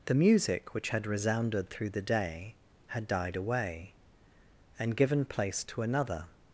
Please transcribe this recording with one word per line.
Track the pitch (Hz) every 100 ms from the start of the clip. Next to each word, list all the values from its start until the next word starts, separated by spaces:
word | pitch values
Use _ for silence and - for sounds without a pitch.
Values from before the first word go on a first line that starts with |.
The | -
music | 131 185 220 - 90 -
which | 110 -
had | 110 104
resounded | 104 107 113 117 104 90
through | - 104
the | 98
day | 98 110 90 82 98 - - - -
had | 123 110
died | 95 90 90
away, | 101 123 101 82 92 - - - - - - - - -
and | 113 113
given | 135 147 135
place | - 101 - -
to | -
another. | 113 135 123 82 85 - -